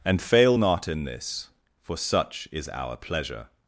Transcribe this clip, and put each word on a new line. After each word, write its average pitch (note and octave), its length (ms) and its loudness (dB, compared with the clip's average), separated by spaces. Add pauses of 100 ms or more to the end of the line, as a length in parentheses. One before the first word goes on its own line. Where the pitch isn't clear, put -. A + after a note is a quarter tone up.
And F#2+ 180 2
fail B2 360 6
not G2 320 2
in D#2 160 -4
this, - 460 -10 (340)
for E2+ 140 -6
such - 560 -2
is D2+ 160 -8
our B1 260 -8
pleasure. C2+ 540 -8 (180)